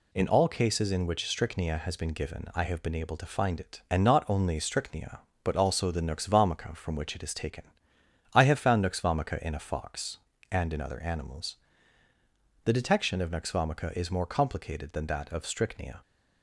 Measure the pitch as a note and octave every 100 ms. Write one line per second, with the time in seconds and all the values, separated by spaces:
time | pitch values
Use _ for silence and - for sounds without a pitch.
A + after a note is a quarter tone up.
0 | _ F#2 F#2 A#2+ E3 - A#2 - G#2 F#2
1 | E2+ E2+ - - A#2+ - E2+ D#2+ F2+ -
2 | E2 D#2 - - - E2+ E2 E2+ - E2
3 | D#2+ D#2+ - - G2 D#2+ - - _ F2+
4 | G#2 C#3+ - G2 F#2 D#2 - C#3 - D#2+
5 | - - _ _ - E2+ F#2+ - F#2 E2+
6 | E2 D#2 - G#2+ G2+ D2+ - E2+ - D2+
7 | D2+ D#2 D#2 - D2+ - - _ _ _
8 | _ _ _ - C3+ D3 C3 A#2 F#2+ -
9 | F2+ D#2+ D#2 - E2 D2+ - - - -
10 | - - _ _ _ F#2 E2 D#2 C2+ B1
11 | E2+ E2 C2+ C#2 - - _ _ _ _
12 | _ _ _ _ _ _ A2 A#2+ B2 G#3
13 | - F#2+ E2+ E2 - F#2 D#2+ D#2 E2+ F2
14 | E2+ F2+ F2 - C#3 - - D#2 D2 D#2+
15 | D#2 D2 D2 D#2+ - - A2 - C2 -
16 | _ _ _ _